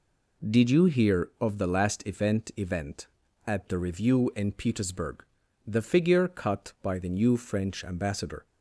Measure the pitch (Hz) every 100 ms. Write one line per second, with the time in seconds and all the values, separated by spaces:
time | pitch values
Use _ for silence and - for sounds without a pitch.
0 | _ _ _ _ 107 117 120 143 180 127
1 | 104 92 - _ 113 104 90 92 104 -
2 | 101 90 104 110 - - 92 90 73 -
3 | - _ _ _ - 101 - 90 90 87
4 | 113 131 123 - 101 - 120 110 92 92
5 | 78 - _ _ _ _ - 110 - 180
6 | 170 180 180 - - 202 - _ 98 92
7 | 90 92 120 120 - 101 98 - - 90
8 | 101 95 82 - _ _